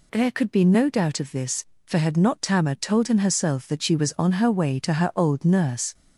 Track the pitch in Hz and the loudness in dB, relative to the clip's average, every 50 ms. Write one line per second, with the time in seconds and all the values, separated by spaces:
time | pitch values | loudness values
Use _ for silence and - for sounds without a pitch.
0 | _ _ - 220 240 254 - - 262 202 - 202 180 180 190 220 269 294 - 226 | _ _ -2 -2 -2 -2 0 -2 -4 0 2 4 4 6 4 4 2 2 0 0
1 | 175 156 143 - 147 139 - 131 131 127 - - - _ - _ _ _ - 170 | -2 -2 -2 -4 -8 -6 -6 -6 -6 -6 -8 -8 -10 _ -20 _ _ _ -2 0
2 | 156 160 151 170 180 233 - _ - - 196 185 160 143 139 _ - - 214 226 | 0 0 2 2 2 2 0 _ -4 -2 0 0 0 0 -2 _ -4 -2 0 0
3 | 233 - 233 202 196 190 - - - 165 139 131 - - 151 147 - - 170 147 | 0 2 0 0 0 0 -2 0 -2 -2 -2 -4 -4 -6 -8 -6 -2 -2 0 0
4 | 147 143 - - 165 180 185 185 233 240 214 185 165 139 131 135 - - 160 151 | 0 -2 -2 0 0 0 2 2 0 0 0 0 -2 -2 -2 -4 -2 -2 0 0
5 | 175 - _ - 175 151 143 139 - 170 185 190 170 135 120 123 - - - _ | 0 -2 _ 0 0 0 0 0 2 2 2 2 2 -2 -4 -6 -8 -10 -10 _
6 | _ _ _ | _ _ _